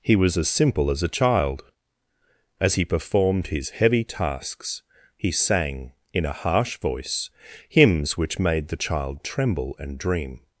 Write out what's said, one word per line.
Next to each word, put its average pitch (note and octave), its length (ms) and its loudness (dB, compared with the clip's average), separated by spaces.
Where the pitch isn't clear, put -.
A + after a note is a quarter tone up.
He A2+ 140 4
was F#2 220 4
as E2 120 0
simple D#2 420 2
as C#2 120 -2
a E2+ 40 0
child. D#2+ 560 0
As F#2+ 160 2
he F2+ 100 2
performed F#2+ 640 0
his C#2+ 220 -6
heavy A#2 340 2
tasks, - 800 -8
he - 160 -2
sang, C#2 640 -2
in E2+ 120 0
a D2 80 -2
harsh G2 440 0
voice, - 520 -6
hymns F2+ 500 4
which D#2+ 220 -2
made D#2+ 280 0
the - 80 -6
child C#2+ 480 -6
tremble D#2 560 -2
and C#2+ 180 -10
dream. D2 440 -4